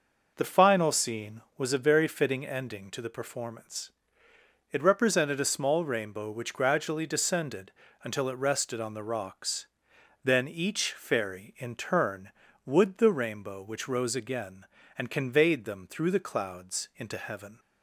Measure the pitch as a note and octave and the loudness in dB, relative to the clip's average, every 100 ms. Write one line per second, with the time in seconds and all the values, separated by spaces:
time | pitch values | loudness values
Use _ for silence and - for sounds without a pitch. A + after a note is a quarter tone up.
0 | _ _ _ - C#3 - G3 F#3+ D#3+ - | _ _ _ -6 2 8 8 8 4 2
1 | - A2+ G#2+ A2 _ - C3 C3+ C3+ D3+ | -2 -4 -8 -14 _ -6 0 2 6 6
2 | D#3+ - C#3 C3 D3 C3+ B2+ G#2 G2 - | 4 0 0 0 -4 -6 -6 -10 -12 -10
3 | A#2 - B2 B2+ A#2 A2+ _ - - _ | -10 -10 -10 -8 -10 -12 _ -12 -12 _
4 | _ _ _ - _ _ _ C#3 E3 G3 | _ _ _ -20 _ _ _ 4 4 6
5 | A3+ F3+ D3 C#3 C#3 - C#3 D#3+ D#3+ A#2 | 4 4 2 0 -2 0 2 2 0 -4
6 | G#2+ G#2 G#2+ G#2+ A#2 - C3 D3+ D#3 D#3 | -4 -8 -8 -6 -8 0 2 2 0 -4
7 | D#3+ D3+ - F3+ D3+ G#2 F#2+ _ - _ | -2 -2 0 -2 -4 -10 -14 _ -20 _
8 | C3 C#3+ C3 B2+ C3+ C#3 - A2+ A2 G#2+ | -6 -2 -2 0 0 0 -2 -4 -6 -6
9 | G#2+ A2+ G2 - - - - _ _ _ | -4 -4 -4 -8 -8 -8 -10 _ _ _
10 | _ _ C3 B2+ C3+ E3 F#3 G#3+ - - | _ _ 2 2 2 -4 -4 -2 -4 -6
11 | - B2 G2+ F#2 G#2+ - B2 A2+ - F3 | 0 0 0 -8 -16 -12 -10 -8 0 0
12 | A#2 F#2+ F#2+ _ - _ - D3 G3+ F#3 | 0 -4 -16 _ -20 _ 2 4 4 4
13 | A3+ D#3 A#2 G#2+ G2+ G2 G2 A2 - B2 | 2 4 -4 -6 -10 -10 -10 -10 -2 -2
14 | B2 B2 A2 B2+ F#2+ F#2+ - _ - - | 0 -4 -4 -6 -8 -14 -20 _ -16 -8
15 | B2 C#3+ C3 C3+ E3 D3 G#2 F#2+ F#2 - | -4 -4 2 4 6 2 -4 -10 -10 -2
16 | E3 F#3+ - A2+ F#2+ F2+ F#2 - - - | 0 0 -2 -4 -4 -8 -10 -10 -10 -12
17 | A#2 G#2 - G#2 G2+ A2+ _ _ | -8 -8 -8 -10 -12 -20 _ _